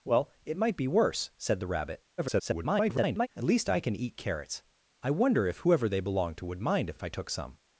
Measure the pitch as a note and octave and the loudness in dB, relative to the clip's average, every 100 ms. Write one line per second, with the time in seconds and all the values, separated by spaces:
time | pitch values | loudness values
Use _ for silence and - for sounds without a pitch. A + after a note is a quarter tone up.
0 | - A#2+ D3 _ - E3+ A3+ F3+ C3 F#3 | 4 2 2 _ -8 -2 -2 0 2 4
1 | - - - _ - G2 F#2 E2+ D2+ - | 2 0 -8 _ -2 0 0 -2 -2 -8
2 | _ - D3+ G2+ - E2 G#2 G3+ G#3+ A#2+ | _ -6 0 0 0 -2 0 2 2 2
3 | A2+ F#3 B3 - C3+ A#3 - F3+ B2+ G2+ | 0 0 -4 -2 2 2 2 0 0 -2
4 | B2 - - D#2+ C#2+ - _ _ _ _ | -4 -4 -4 -4 -6 -12 _ _ _ _
5 | B2+ D3+ C4 E3+ F#2+ - E3+ D#3+ A2+ F#2+ | -4 0 2 4 2 2 4 4 4 0
6 | F#2+ G2 E2+ D#2 F2+ F2+ A#2+ F#3+ F2 D#2 | 0 0 -2 -4 -8 -4 -2 -2 -2 -6
7 | F2 - F2 - B1+ B1+ _ | -8 -6 -8 -8 -10 -14 _